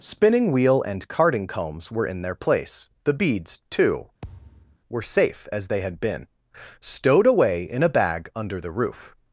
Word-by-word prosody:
Spinning 225 +1 +4
wheel 130 0 +4
and 95 -2 -7
carding 160 - +2
combs 80 -1 -8
were 115 0 -1
in 90 -1 -7
their 90 0 -4
place; - - -2
the 145 - +2
beads, 140 - -2
too, - - +1 0.8
were - - -4
safe - - 0
as 105 -2 -6
they 100 - -1
had 95 -3 -7
been, - - -4 0.5
stowed 205 - +3
away 170 - +4
in 120 - -4
a 170 - +6
bag 85 - 0
under 100 -4 -6
the 85 -1 -9
roof. - - -5
100 Hz, 165 wpm, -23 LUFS, 90-140 Hz, 0.8 s, a